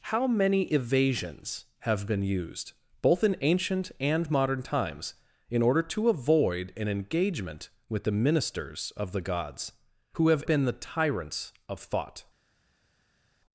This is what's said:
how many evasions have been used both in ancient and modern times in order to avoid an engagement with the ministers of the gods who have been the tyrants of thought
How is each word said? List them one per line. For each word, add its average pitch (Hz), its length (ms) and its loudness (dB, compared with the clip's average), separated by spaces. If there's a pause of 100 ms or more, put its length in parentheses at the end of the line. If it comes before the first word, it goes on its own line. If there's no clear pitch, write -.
how 240 220 0
many 196 360 4
evasions 131 1000 0 (140)
have 104 260 0
been 101 160 0
used 98 520 -4 (280)
both 156 220 4
in 202 160 2
ancient 180 580 0
and 151 320 0
modern 135 320 2
times 85 520 -4 (360)
in 117 120 2
order 131 220 4
to 214 260 0
avoid 120 680 2
an 107 140 -4
engagement 101 800 -4 (180)
with 107 160 -4
the 107 80 2
ministers 101 880 0
of 92 160 -6
the 98 80 -2
gods 85 500 -6 (420)
who 160 140 2
have 156 160 4
been 147 240 2
the 123 60 0
tyrants 110 800 -4 (160)
of 95 120 -8
thought - 440 -6 (1300)